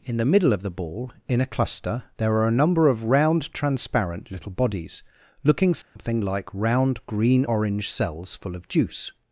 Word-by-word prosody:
In 120 -3 -6
the 115 - -1
middle 165 +1 +4
of 100 -3 -2
the 100 - -5
ball, 95 +8 -9 0.2
in 125 -1 0
a - - +1
cluster, 125 -2 0
there 110 0 -1
are 110 0 +2
a 115 +1 0
number 160 +2 +3
of 120 -5 0
round 150 +7 +1
transparent 125 -12 0
little 95 +2 -11
bodies, 95 -6 -4 0.4
looking 175 +4 +3
something 115 -6 +1
like 95 -1 -4
round 120 +6 -1
green 120 +4 +1
orange 105 -4 0
cells 85 +3 +1
full 90 -2 -10
of 90 - -14
juice. - - +1
115 Hz, 180 wpm, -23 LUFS, 100-130 Hz, 0.4 s, middle